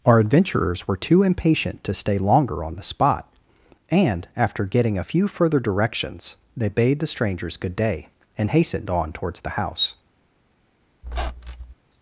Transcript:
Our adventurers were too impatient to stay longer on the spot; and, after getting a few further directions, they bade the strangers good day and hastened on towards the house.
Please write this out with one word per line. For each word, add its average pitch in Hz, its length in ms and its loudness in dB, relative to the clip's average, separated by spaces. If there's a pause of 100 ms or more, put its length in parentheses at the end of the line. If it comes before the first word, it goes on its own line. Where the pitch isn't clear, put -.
Our 117 140 8
adventurers 107 680 2
were 98 100 0
too 180 240 4
impatient 170 640 0
to 104 100 -2
stay 101 240 0
longer 98 460 2
on 80 120 -6
the 95 60 -12
spot; - 500 -2 (600)
and, 127 440 2
after 110 300 0
getting 113 320 0
a 87 60 -2
few 180 260 0
further 156 320 0
directions, 101 800 -4 (180)
they 110 140 -2
bade 123 300 0
the 160 80 -4
strangers 92 500 -4
good 90 180 -6
day 104 320 -2 (300)
and 107 140 0
hastened 101 420 0
on 82 200 -2
towards 85 280 -8
the - 180 -8
house. 80 360 -2 (2000)